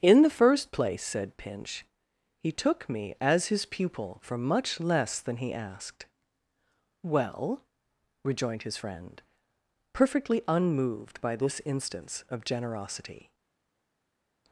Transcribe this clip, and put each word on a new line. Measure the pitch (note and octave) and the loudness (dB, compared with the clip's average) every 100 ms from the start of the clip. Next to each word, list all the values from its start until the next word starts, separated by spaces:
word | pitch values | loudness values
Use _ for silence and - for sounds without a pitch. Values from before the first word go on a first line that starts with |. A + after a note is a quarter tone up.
'In | F3 A#3+ | 10 10
the | D#4 | 10
first | - A#3+ C#4 - | 8 6 6 0
place,' | - A2+ F#2 | -2 -2 -2
said | - A2 G2 - | -4 -4 -4 -8
Pinch, | G2+ G2+ - - - _ _ _ _ _ | -12 -10 -10 -12 -14 _ _ _ _ _
'he | D#3+ | -6
took | - C#4 E4+ - | 0 0 0 -4
me | A2+ G2+ - | -6 -6 -2
as | C3+ E3+ - | 2 2 2
his | G#3 - | -4 -4
pupil | - F3+ - G2 F#2 | -4 -4 -4 -10 -10
for | - A#2+ | -8 -4
much | B2+ G#3 - - | 0 0 -2 -4
less | E3 E3 A2+ - | 0 2 0 -4
than | - A#2 | -6 -6
he | B2 | -6
asked.' | - G#2 F#2+ - _ - _ _ _ _ _ _ _ _ _ | -6 -8 -12 -16 _ -20 _ _ _ _ _ _ _ _ _
'Well,' | F3 D3+ A2 - D3+ C4+ _ _ _ _ _ _ | 0 0 0 -4 -4 -6 _ _ _ _ _ _
rejoined | C#3 C3 B2 A2 | -4 -2 -2 -4
his | A2 | -8
friend, | - G#2+ F2 F2+ - _ _ _ _ _ _ _ | -8 -8 -8 -12 -18 _ _ _ _ _ _ _
perfectly | - C4 C#4 C4+ A3+ - | 2 4 2 0 -2 0
unmoved | E3 F3+ C#3+ B2+ A2 A2+ - | 2 2 2 0 -4 -12 -6
by | A#2+ | -6
this | A2+ C#3 - | -2 -2 -2
instance | D3+ C3+ - F#2 D2+ - - | -4 -6 -6 -10 -12 -14 -10
of | B2 | -10
generosity. | - A#2+ A#2+ A2 G2 - - - - _ _ _ _ _ _ _ _ _ _ _ _ | -6 -6 -4 -8 -8 -12 -14 -18 -20 _ _ _ _ _ _ _ _ _ _ _ _